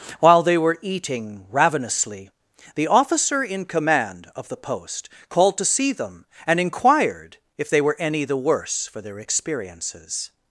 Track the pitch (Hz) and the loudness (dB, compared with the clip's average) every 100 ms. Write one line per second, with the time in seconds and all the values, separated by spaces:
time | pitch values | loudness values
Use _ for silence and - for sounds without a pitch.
0 | - - 160 170 170 175 160 165 196 190 | -18 4 8 8 6 2 2 -2 -6 -8
1 | - 127 107 104 95 131 160 143 117 - | -6 -8 -8 -14 -6 2 4 2 -4 -4
2 | 113 101 98 _ _ _ - - 156 214 | -4 -6 -16 _ _ _ -12 -4 2 2
3 | 277 320 - 277 240 190 175 165 151 151 | 2 -2 0 -2 -4 -6 -4 -2 2 0
4 | 107 90 87 - - 127 - 107 85 - | 0 -10 -16 -16 -12 -12 -8 -8 -8 -14
5 | - - - 170 196 190 185 - 269 226 | -14 -20 -4 2 4 2 -2 0 0 -2
6 | 107 87 _ - - 170 180 - 247 302 | -8 -10 _ -10 0 0 0 2 4 4
7 | 170 82 - - _ - 147 156 147 151 | 2 -4 -16 -20 _ -10 0 2 2 0
8 | 160 156 143 135 135 127 - - - 110 | -2 -2 -2 -2 0 0 -2 -8 -8 -10
9 | 104 101 107 - - 139 92 85 - 87 | -12 -14 -6 -4 -4 -6 -8 -10 -12 -12
10 | - - - _ _ | -12 -10 -10 _ _